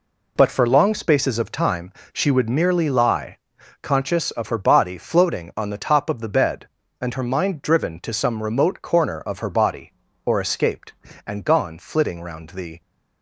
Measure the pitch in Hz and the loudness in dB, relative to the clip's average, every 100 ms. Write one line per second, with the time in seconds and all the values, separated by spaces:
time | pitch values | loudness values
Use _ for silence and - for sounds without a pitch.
0 | _ _ _ - 135 - 120 131 202 214 | _ _ _ 4 4 4 4 4 4 0
1 | - 147 139 113 107 - 156 87 90 - | 0 2 2 -2 -4 -2 -2 -2 -8 -18
2 | - - 147 127 113 135 180 175 160 127 | -14 -2 2 2 2 0 2 0 2 2
3 | 120 85 60 - _ _ - _ - 135 | 2 0 -4 -16 _ _ -20 _ -2 0
4 | 135 170 - - 113 113 120 143 95 92 | 2 -2 -2 -8 -4 0 4 4 4 -6
5 | - 170 180 104 82 - 104 101 - 151 | 0 2 4 0 -6 -6 -6 -6 0 2
6 | - 120 110 131 107 73 - _ _ _ | 2 -6 -2 0 0 -2 -12 _ _ _
7 | 123 131 123 135 196 156 - 160 95 82 | -6 -4 -2 0 -2 -4 0 0 0 -6
8 | - 110 127 110 107 117 165 - - 170 | -8 -2 -2 -2 -2 2 0 0 0 0
9 | 131 80 - 98 107 92 104 73 - _ | 2 -4 -6 -6 -2 2 0 0 -16 _
10 | _ _ - 107 92 - 135 76 - _ | _ _ -2 0 -2 -2 -2 -2 -16 _
11 | - - - 104 98 156 90 82 - 156 | -20 -16 -10 -6 0 0 0 -12 -6 -2
12 | 131 85 85 80 82 92 87 82 _ _ | -2 -4 -10 -12 -12 -10 -10 -12 _ _
13 | _ _ | _ _